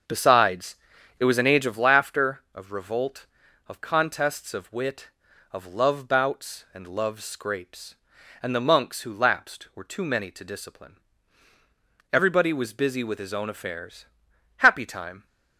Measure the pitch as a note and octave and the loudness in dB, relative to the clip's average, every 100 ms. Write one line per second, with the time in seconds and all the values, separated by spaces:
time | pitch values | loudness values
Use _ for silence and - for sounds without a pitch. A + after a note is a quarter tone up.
0 | - - C#3+ B2 G#2 F#2 - - _ - | -8 2 6 8 6 0 -14 -18 _ -20
1 | - _ B2+ A#2+ B2+ C#3+ C3 G#2+ B2 C#3 | -20 _ 2 4 4 4 2 0 6 6
2 | - D3 C3+ C3+ _ - F#2+ G2+ F#2+ A2+ | 4 -2 -2 -4 _ -20 -10 -10 -4 -4
3 | C3+ - - _ _ _ - G#2 - D#3+ | -4 -8 -20 _ _ _ -18 -16 -2 0
4 | D#3+ - D3 - - G2+ - A#2 C3+ C3+ | 0 -2 -4 -4 -10 -10 -8 -6 -6 -6
5 | - _ _ _ _ F#2+ F#2 F#2+ C3+ C#3+ | -20 _ _ _ _ -12 -10 0 0 0
6 | C3 C3 C3+ - - - _ F#2 F2+ F#2+ | 0 0 0 -4 -12 -16 _ -18 -10 -4
7 | A2 G#2+ - - G#2 G2+ F2+ - - _ | -4 -4 -14 -10 -6 -6 -8 -20 -20 _
8 | _ _ - - B2 B2 B2+ D#3+ A#2+ - | _ _ -20 -10 -4 -2 4 4 2 -10
9 | B2 G#2 A#2+ F#2+ - - - - F#2+ - | -10 2 2 2 -6 -20 -18 -16 -12 -6
10 | E3+ A#2+ F#2+ - F#2 G2+ - _ - _ | -2 -2 -4 -14 -12 -12 -12 _ -20 _
11 | _ _ _ _ _ _ _ _ _ _ | _ _ _ _ _ _ _ _ _ _
12 | _ C3 F#3 F3 E3+ D3 A#2 G#2 C#3 B2+ | _ 2 4 2 2 -2 -4 -2 -2 -2
13 | A2+ G#2 F#2+ G2+ G#2+ G2+ G2 E2+ F2+ - | -6 -6 -6 -4 -6 -8 -10 -10 -14 -18
14 | - _ _ _ _ _ C4 D#3+ A2+ G2 | -20 _ _ _ _ _ 4 4 -10 -10
15 | E2+ F#2+ _ _ _ | -12 -14 _ _ _